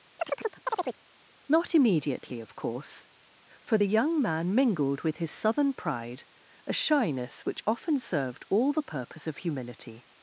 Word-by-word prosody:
Not 330 +4 +3
immediately, 155 - +3
of 110 -1 -14
course, 125 +5 -6 0.5
for 220 - +2
the 205 -1 +4
young 285 +10 +3
man 175 -3 0
mingled 170 - +3
with 155 0 -1
his 165 -3 -3
Southern 275 +6 +2
pride 125 - -5 0.4
a - - -2
shyness 150 - +2
which - - -3
often 270 +6 +1
served 135 - -2
all 245 +9 +4
the 310 0 0
purpose 150 - -8
of 155 - -4
humility. 120 -7 -6
170 Hz, 135 wpm, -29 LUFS, -, 0.5 s, the